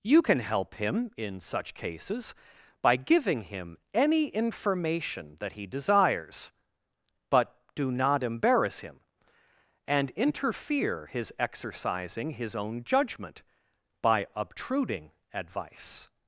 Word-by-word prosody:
You 295 Hz, +10 st, +8 dB
can 335 Hz, -, +5 dB
help -, -, -2 dB
him 235 Hz, 0 st, -1 dB
in 100 Hz, -4 st, -6 dB
such 80 Hz, -, -5 dB
cases 205 Hz, -, -4 dB, 0.5 s
by -, -, +7 dB
giving 300 Hz, -, +3 dB
him 90 Hz, -5 st, -9 dB, 0.2 s
any 300 Hz, +6 st, +4 dB
information 170 Hz, -, -1 dB
that 100 Hz, -2 st, -4 dB
he 100 Hz, -1 st, -9 dB
desires, 140 Hz, -, +2 dB, 0.8 s
but -, -, +3 dB
do 135 Hz, -3 st, -1 dB
not 130 Hz, +2 st, +3 dB
embarrass 115 Hz, -1 st, +3 dB
him, -, -, -13 dB, 0.9 s
and 140 Hz, -2 st, +2 dB
interfere 280 Hz, -, 0 dB
his 120 Hz, -5 st, -4 dB
exercising 90 Hz, -, -3 dB
his 120 Hz, -7 st, -6 dB
own 110 Hz, +4 st, -5 dB
judgment 270 Hz, -, 0 dB, 0.6 s
by -, -, +4 dB
obtruding 255 Hz, -, -3 dB, 0.2 s
advice. -, -, -5 dB
140 Hz, 110 wpm, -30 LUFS, -, 0.9 s, You